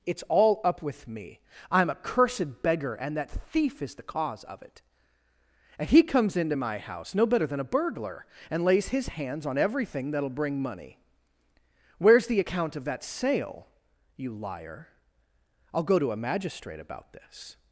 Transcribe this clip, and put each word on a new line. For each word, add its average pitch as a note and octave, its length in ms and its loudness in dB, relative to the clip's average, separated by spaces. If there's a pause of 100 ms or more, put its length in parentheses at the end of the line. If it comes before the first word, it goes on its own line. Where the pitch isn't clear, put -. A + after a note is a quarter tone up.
It's F3 240 -6
all G#3 340 4
up F3 180 0
with - 260 -8
me; A2 340 -12 (280)
I'm F3+ 200 4
a C#3 60 -4
cursed - 680 0
beggar D3 320 2
and D3 200 -6
that D3 140 -2
thief - 540 -2
is C3 120 -10
the - 80 -14
cause C#3+ 420 -4
of - 180 -12
it. - 180 -20 (960)
And - 120 -4
he D4+ 140 10
comes A#3 320 2
into E3 200 2
my A#2+ 240 -2
house F2 360 -10
no G#3 120 4
better G#3+ 200 2
than C#3 140 -4
a C3+ 100 -6
burglar E3 560 -4 (240)
and E3+ 140 -2
lays F#3 240 4
his C4 200 -2
hands C#3+ 380 -6
on C3+ 120 -2
everything E3 520 -2
that'll C#3+ 200 -2
bring C#3 320 -2
money. F#2 380 -8 (1000)
Where's A3+ 300 8
the A3 120 2
account E3+ 380 -2
of C3+ 80 -6
that C3 200 -6
sale, F3+ 600 -4 (500)
you B2+ 160 -8
liar? F#2+ 560 -10 (840)
I'll E3 100 -2
go F#3 140 4
to C3+ 140 2
a G#2 40 -2
magistrate A#2+ 640 -6
about - 320 -14
this.' - 460 -20 (140)